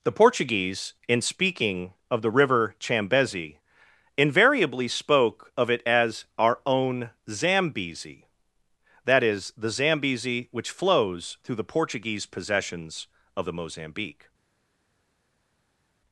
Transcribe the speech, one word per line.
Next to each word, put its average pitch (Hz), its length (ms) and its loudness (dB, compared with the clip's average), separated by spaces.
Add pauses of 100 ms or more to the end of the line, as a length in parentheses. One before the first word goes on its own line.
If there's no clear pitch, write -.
The - 80 0
Portuguese, 117 840 2 (120)
in 120 140 2
speaking 101 720 -2 (160)
of 117 140 -2
the 113 80 0
River 123 480 2
Chambezi, 101 760 -2 (600)
invariably 151 720 2
spoke - 680 2
of 120 140 0
it 120 160 0
as 117 400 2 (140)
"our 113 260 4
own 131 460 -2 (180)
Zambezi," 107 1000 -4 (760)
that 127 200 4
is, 104 320 0
the 110 140 -4
Zambezi 127 800 -2
which - 180 -6
flows 110 720 -2
through 123 140 -6
the 104 160 -8
Portuguese 113 540 -4
possessions 90 840 -6 (260)
of 92 140 -4
the 87 80 -6
Mozambique. 82 760 -12 (1800)